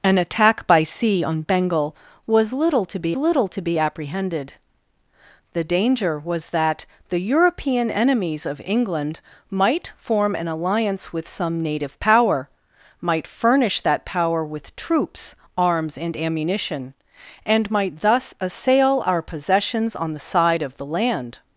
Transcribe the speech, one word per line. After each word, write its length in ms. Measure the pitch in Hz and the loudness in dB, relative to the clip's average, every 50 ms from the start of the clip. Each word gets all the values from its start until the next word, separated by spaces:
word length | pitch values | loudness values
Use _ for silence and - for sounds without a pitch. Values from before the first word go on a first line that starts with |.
| - | 4
An 140 | 196 190 | 4 4
attack 480 | 190 175 _ - - 220 220 220 - - | 4 2 _ 2 4 4 4 4 2 2
by 160 | - 175 160 | 4 4 4
sea 420 | 160 - - - 240 220 202 180 151 | 4 0 -2 -2 0 0 2 2 0
on 200 | 107 160 156 156 | 0 -2 -2 -2
Bengal 520 | - 190 185 185 180 175 160 147 151 - _ - - - _ _ | 0 0 0 2 0 0 0 -2 -2 -6 _ -20 -20 -20 _ _
was 280 | - 220 220 220 214 247 | 2 2 2 2 2 0
little 320 | 269 311 339 311 247 190 | 0 0 2 2 2 0
to 120 | - - | -2 -6
be 200 | 180 160 165 170 | -4 -2 -2 -2
little 320 | 262 285 330 339 302 214 185 | 0 0 2 2 2 0 0
to 120 | - 196 | -4 -6
be 200 | 165 170 170 160 | -4 -2 0 0
apprehended. 760 | 156 151 _ - 151 139 160 196 190 185 170 151 135 139 - _ _ _ _ _ _ _ _ _ _ _ _ _ _ - - _ _ _ | 0 0 _ -6 -8 -6 -4 -4 -4 -4 -4 -6 -6 -8 -14 _ _ _ _ _ _ _ _ _ _ _ _ _ _ -20 -20 _ _ _
The 120 | _ 170 160 | _ -6 -2
danger 540 | 156 175 180 208 247 262 240 220 170 156 147 | 0 0 2 2 2 2 2 0 -2 -2 -2
was 300 | 147 170 170 165 156 - | -4 -4 -4 -4 -4 -2
that 360 | - 165 160 156 156 - - - _ _ _ _ | -2 0 2 2 0 -2 -8 -16 _ _ _ _
the 100 | 180 175 | -4 -4
European 720 | 185 208 262 311 349 349 349 - - 285 254 247 240 226 | -2 0 2 4 4 4 2 0 -4 -2 0 0 0 0
enemies 560 | - 202 226 269 269 226 190 165 156 151 - | 0 2 2 2 2 2 0 -2 -4 -4 -4
of 140 | 151 147 143 - | -6 -6 -6 -4
England 560 | - 208 240 247 208 175 151 147 151 160 - _ - - - _ _ | -2 0 0 0 0 -2 -2 -2 -4 -6 -8 _ -20 -20 -20 _ _
might 400 | 190 190 190 220 285 349 - - - | 0 2 2 2 2 0 -4 -10 -18
form 380 | _ _ - 226 208 208 208 202 | _ _ -2 0 2 2 0 0
an 120 | - 165 | -2 -4
alliance 680 | 165 160 160 170 180 202 226 226 208 196 185 - - | -4 -4 -2 -2 0 0 0 0 0 -2 -4 -8 -6
with 140 | - 165 160 | -6 -6 -6
some 340 | - - - 185 165 170 165 | -6 -6 -4 -2 -2 0 -2
native 380 | 165 151 151 147 147 135 - _ | -2 -2 -2 -2 -4 -6 -8 _
power, 500 | - 214 214 240 240 214 160 135 135 _ _ _ _ _ _ _ _ - _ _ | 2 4 4 4 4 2 0 -2 -2 _ _ _ _ _ _ _ _ -20 _ _
might 260 | - 175 165 160 - | -2 -2 -2 -2 -2
furnish 540 | - - - - 233 254 277 262 202 - - | -8 -8 0 2 4 4 4 4 2 0 0
that 240 | - 160 151 - _ | 2 2 0 0 _
power 400 | - - 185 170 165 165 165 160 | -4 -2 0 0 2 0 0 -2
with 300 | 151 151 151 - - _ | -4 -8 -10 -10 -12 _
troops, 580 | - - - 330 302 190 - - - - - - _ _ _ _ | -12 -4 0 0 0 0 0 -4 -8 -8 -8 -10 _ _ _ _
arms, 400 | - 180 175 170 165 160 156 - | 2 2 2 2 0 -2 -4 -6
and 200 | - 160 170 165 | -6 -6 -6 -4
ammunition, 800 | 117 160 165 160 160 156 165 190 208 - - 175 139 127 131 - _ _ _ _ - - - - - _ | -2 -2 -2 -2 0 0 0 -2 -2 -2 -4 -6 -6 -8 -10 -14 _ _ _ _ -20 -20 -20 -20 -12 _
and 240 | - 220 220 214 196 | 0 2 2 2 0
might 320 | 214 208 196 185 143 156 | 0 0 -2 -2 -4 0
thus 320 | - 208 233 254 - - - _ | 2 2 2 2 0 -6 -8 _
assail 600 | 185 180 - - - 254 262 269 269 269 269 262 - | -6 -6 -6 -2 2 4 4 4 4 4 2 2 0
our 160 | 185 180 170 | 0 0 0
possessions 760 | 160 - - 151 143 - 185 202 202 - - 226 226 226 - | -2 -6 -10 -8 0 2 2 2 2 -2 -2 -2 -2 -2 -2
on 160 | - 170 160 | -4 -4 -4
the 120 | 156 147 - | -4 -6 -8
side 380 | - - 180 165 170 165 165 | 0 0 2 2 2 2 0
of 140 | 156 131 - | -2 -6 -6
the 100 | - 143 | -10 -8
land. 520 | 143 156 180 226 247 214 143 123 120 117 - _ _ _ | -4 -2 -2 0 0 -2 -4 -6 -8 -12 -18 _ _ _